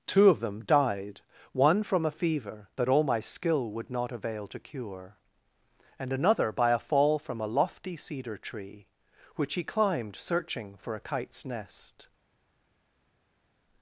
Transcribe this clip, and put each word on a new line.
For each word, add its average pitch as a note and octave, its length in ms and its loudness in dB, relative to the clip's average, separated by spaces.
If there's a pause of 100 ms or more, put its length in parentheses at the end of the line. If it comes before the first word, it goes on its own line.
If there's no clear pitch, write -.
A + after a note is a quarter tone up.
Two G3+ 220 8
of C3 100 4
them G#2+ 260 -4
died, G#2 560 2 (320)
one D#3 300 4
from E3+ 220 0
a D3+ 60 2
fever A2 640 -4
that B2 140 0
all D3 140 6
my B2+ 160 2
skill C3+ 520 -2
would A2 180 -6
not B2 220 -2
avail A2 360 -6
to - 120 -12
cure, G2 560 -10 (840)
and B2+ 120 -4
another C3+ 400 2
by A#2+ 200 2
a A#2+ 80 4
fall D3 400 2
from A#2 200 -8
a A2 80 -2
lofty D#3+ 480 -2
cedar B2 420 -8
tree, G2+ 500 -12 (480)
which D3 180 -2
he F3 100 -2
climbed E3+ 520 0
searching B2+ 600 -4
for A2 180 -6
a G#2+ 40 -10
kite's - 460 -8
nest. - 640 -10 (1700)